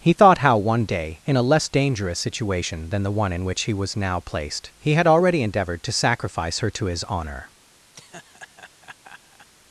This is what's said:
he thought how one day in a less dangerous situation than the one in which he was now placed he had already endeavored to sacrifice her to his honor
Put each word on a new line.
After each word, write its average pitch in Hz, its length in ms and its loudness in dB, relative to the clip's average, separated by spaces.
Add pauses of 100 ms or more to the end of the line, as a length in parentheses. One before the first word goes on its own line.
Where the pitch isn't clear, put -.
he 170 120 4
thought 190 260 8
how 127 180 6
one 110 280 2
day 80 420 -4
in 139 100 2
a 123 60 2
less 151 260 2
dangerous 110 480 -2
situation 90 720 -4
than 101 140 -2
the 98 80 -2
one 101 200 0
in 87 140 -4
which 92 160 -2
he 117 120 -2
was 98 220 -4
now 92 240 -2
placed - 600 -8
he 151 160 0
had 170 100 2
already 170 380 4
endeavored 90 420 -2
to 113 80 -6
sacrifice - 680 -2
her 107 100 -2
to - 160 -6
his 87 180 -4
honor 78 460 -8 (2250)